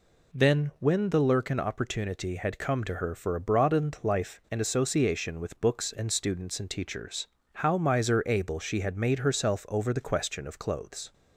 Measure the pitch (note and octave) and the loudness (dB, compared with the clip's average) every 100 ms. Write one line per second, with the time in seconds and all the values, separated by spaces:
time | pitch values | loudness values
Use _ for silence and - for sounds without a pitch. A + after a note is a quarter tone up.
0 | _ _ _ C3 C#3 D3 D3 _ C3 F#3 | _ _ _ 4 4 6 0 _ 2 2
1 | G#3 D#3+ C3+ B2+ B2 C3 G2+ - B2 A#2+ | 2 4 4 4 2 -2 -2 -2 -4 -2
2 | G2+ F#2 F#2 F2+ - - - C3 A2 F2 | -4 -4 -4 -4 -4 -4 -4 -2 -4 -4
3 | F2 E2+ F#2+ E2+ F#2+ A2 D3 D#3 D3+ - | -4 -2 -2 -2 2 4 4 2 0 -2
4 | G#2+ G#2 A2 - _ A#2 A2 B2+ C3 D#3+ | 0 0 -2 -10 _ -4 0 0 0 2
5 | A#2 E2 - E2 E2+ - A2+ - - - | 2 0 -4 -6 -8 0 0 2 -8 -4
6 | A2 - G#2 F2+ F#2 - G2 - F#2 - | -4 -2 -2 -2 -6 -8 -6 -6 -6 -8
7 | A1+ - - _ _ - D3+ F3+ D#3 B2 | -10 -10 -12 _ _ -2 0 2 2 2
8 | A2+ A2+ - G#2+ F2+ D#2+ - G#2 G2 F#2+ | 4 2 2 0 0 -4 -2 -2 -2 0
9 | A#2 C3 C3+ - A2 G2 - G#2 A2+ B2 | 0 2 2 2 0 -2 -2 -2 0 0
10 | - E2+ - - C#2+ - - D2+ - - | 0 -2 -2 -6 -10 -6 -4 -4 -6 -14
11 | - _ _ | -16 _ _